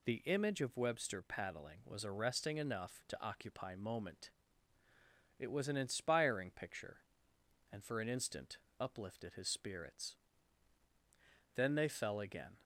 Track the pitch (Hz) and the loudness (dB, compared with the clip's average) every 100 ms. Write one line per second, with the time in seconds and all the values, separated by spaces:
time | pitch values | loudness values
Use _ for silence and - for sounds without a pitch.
0 | - 117 147 196 208 202 131 127 120 117 | 2 0 2 4 4 2 0 2 2 2
1 | - 98 - - 98 82 73 98 - 104 | -4 -6 -4 -2 -2 -4 -12 -14 -10 -6
2 | 90 98 117 - 156 156 147 101 90 - | -4 2 2 2 0 0 0 0 -2 -8
3 | - - 110 - 110 - 95 92 104 117 | -8 -4 -4 -6 -10 -6 -8 -4 -2 -2
4 | 95 80 - _ _ _ _ _ _ - | -4 -10 -18 _ _ _ _ _ _ -20
5 | - - _ _ 123 143 135 139 127 - | -20 -20 _ _ -4 0 2 0 0 0
6 | - 160 151 104 90 - 90 - - - | 6 8 8 4 -2 -8 -10 -8 -12 -16
7 | _ _ _ _ _ _ _ 104 - 113 | _ _ _ _ _ _ _ -12 -2 0
8 | 113 127 - 73 65 - _ _ 127 - | 2 0 0 -4 -8 -16 _ _ -4 -2
9 | 95 - 87 - 92 - 107 92 82 - | -6 -6 -10 -6 -4 -4 -4 -6 -8 -8
10 | - - _ _ _ _ _ _ _ _ | -10 -10 _ _ _ _ _ _ _ _
11 | _ _ - - _ - 131 147 151 - | _ _ -20 -20 _ 2 4 6 2 2
12 | 107 104 101 - 62 - | 0 0 -2 -6 -10 -14